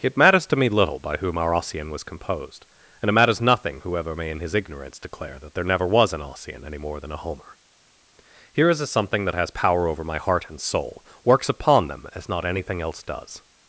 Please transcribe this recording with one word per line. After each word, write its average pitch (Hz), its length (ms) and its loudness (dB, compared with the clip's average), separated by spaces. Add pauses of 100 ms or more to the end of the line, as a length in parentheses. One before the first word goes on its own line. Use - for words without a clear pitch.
It - 160 0
matters 175 300 6
to - 80 2
me 135 120 2
little 101 300 2
by 76 200 -4
whom 87 200 -2
our 82 140 2
Ossian 80 400 -2
was 73 120 -8
composed, 80 640 -8 (360)
and 107 80 2
it 104 40 2
matters 113 280 4
nothing 117 400 0
whoever 82 340 -4
may 82 140 -6
in 80 100 -8
his 82 140 -6
ignorance 73 440 -4
declare - 420 -12
that 76 140 -16
there 87 100 -4
never 90 220 2
was 101 280 4
an 78 80 -6
Ossian 73 440 -12
any 76 120 -10
more 76 240 -8
than 73 100 -12
a 76 60 -8
Homer: - 400 -10 (920)
here 165 200 4
is 156 100 2
a 147 60 -2
something 101 400 0
that 90 80 0
has 87 160 0
power 87 400 2
over 78 120 -4
my 80 140 -6
heart 87 320 0
and 78 100 -16
soul, - 460 -4 (180)
works - 280 4
upon 120 380 4
them 67 260 -10
as - 160 -10
not 87 160 -2
anything 92 340 -4
else 80 220 -6
does. - 400 -12 (260)